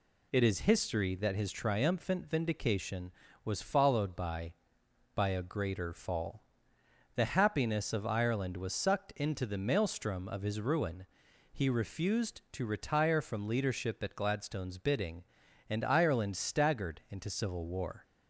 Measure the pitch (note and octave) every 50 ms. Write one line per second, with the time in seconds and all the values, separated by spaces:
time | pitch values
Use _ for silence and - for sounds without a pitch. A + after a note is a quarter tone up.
0 | _ _ _ _ _ _ - B2+ A#2+ A2+ G2 - - - A3+ G#3+ - - - A2
1 | G2 F#2 F#2 F2+ G#2 G#2 F#2+ G2+ G#2+ F#2+ - - - A2 G2+ G#2 B2 D#3+ F#3 F3
2 | - - F#3 F3+ D#3 D3+ - D#3+ E3 D#3+ D#3 - - A#2+ G#2 F#2 - - G2+ F#2
3 | F2+ F2+ - - - - - - _ A2 G#2 - - - - C#3+ C#3 C#3+ B2+ A2
4 | G2+ F#2+ F2+ - F2+ E2+ E2 E2 E2+ E2+ - _ _ _ _ _ _ _ _ _
5 | _ _ _ - G2+ G2 F#2+ F#2 F2+ F2+ - G2+ G2+ G2 F#2+ F#2 F2 E2+ F2 -
6 | - - F2+ E2 E2 F#2 - - _ _ _ _ _ _ _ _ _ _ _ _
7 | _ _ _ - A2+ - - F#3 G3+ G#3+ - D3+ B2 A2+ G#2+ G#2+ G2+ - - G#2
8 | G2+ G#2+ G#2+ A2+ A#2+ A#2+ A#2 G#2 F#2+ F#2 F2+ F2 F#2 F#2 - - - F#3+ G3 F#3+
9 | - - - - C#3+ D3+ D#3 - C3+ G#2 G2+ F#2+ F#2+ A2 C#3+ G3+ A3 F#3+ - -
10 | - G#2+ F#2+ F2+ F#2 G2+ G2 G2 G2+ G#2 G2+ G#2+ G#2 B2 D#3+ D#3+ A2 E2 E2+ F#2
11 | F#2+ _ _ _ _ - - - _ _ - - C#3 C3+ B2 A#2 G#2 - - -
12 | D#3+ F#3+ G#3+ A#3+ A#3 G#3+ - - _ _ - - B2+ G#2+ G#2+ - - - D3+ D3+
13 | D#3 D#3+ D#3+ D#3 C#3+ - A#2+ G#2 G2+ G#2 A2+ C3 C3 C3+ A#2+ - - A#2 G#2 _
14 | - G2 - - G#2 G#2 G#2 G#2 - - - G2 F#2 F#2 F#2 F2+ _ C#3+ C#3+ A#2+
15 | F#2+ E2 E2 E2+ - _ _ _ _ _ - - _ - A2 A2+ A#2 A2+ C3+ D#3+
16 | F3 D#3+ C#3 A#2+ G#2+ G2+ F#2+ - - - - D3 D3 D#3 D3+ G#2+ G2 E2+ D2+ -
17 | _ _ G#2 F#2+ - G2+ - - A2 G2 F2+ F2 E2 E2 F2 F#2 F2+ E2 F2+ -
18 | - _ _ _ _